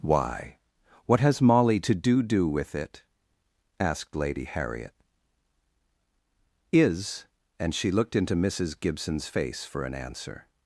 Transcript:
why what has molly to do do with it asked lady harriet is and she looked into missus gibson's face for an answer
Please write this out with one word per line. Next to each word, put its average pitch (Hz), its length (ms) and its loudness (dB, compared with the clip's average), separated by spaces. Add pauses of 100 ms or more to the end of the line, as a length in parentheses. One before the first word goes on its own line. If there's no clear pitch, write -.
why 67 560 0 (480)
what 120 140 4
has 139 240 2
molly 120 380 6
to - 120 0
do 123 300 2
do 104 240 2
with 73 260 -2
it - 300 -10 (760)
asked 80 360 -4
lady 71 300 -4
harriet 58 500 -8 (1800)
is 101 560 2 (320)
and 82 160 -2
she 101 160 0
looked 107 240 0
into 95 200 0
missus 87 380 -2
gibson's 78 540 -4
face 65 360 -6
for 69 200 -8
an 65 100 -8
answer - 540 -12 (180)